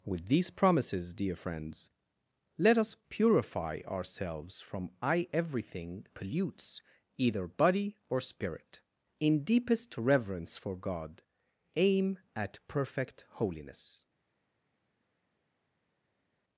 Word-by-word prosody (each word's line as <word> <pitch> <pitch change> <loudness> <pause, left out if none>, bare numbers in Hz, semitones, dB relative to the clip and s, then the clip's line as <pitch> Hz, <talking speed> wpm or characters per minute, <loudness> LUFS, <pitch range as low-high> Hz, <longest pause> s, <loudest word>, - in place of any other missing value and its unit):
With 90 -3 -5
these 165 - +4
promises, 110 - +3
dear 95 0 -2
friends, 80 -3 -7 0.7
let 230 +2 +8
us 220 0 +3
purify 220 0 +3
ourselves 90 -2 -5
from 90 -3 -8
I 170 +6 +3
everything 110 - -3
pollutes 145 - -3 0.4
either 115 -8 +1
body 195 - +3
or 130 - +1
spirit, 130 0 -6 0.4
in 155 -1 +4
deepest 235 +1 +2
reverence 115 -9 +2
for 100 -2 -6
God, 85 -4 -7 0.5
aim 195 +1 +4 0.2
at 105 -1 -5
perfect 135 -2 -4
holiness. 80 - -5
115 Hz, 95 wpm, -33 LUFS, -, 0.7 s, let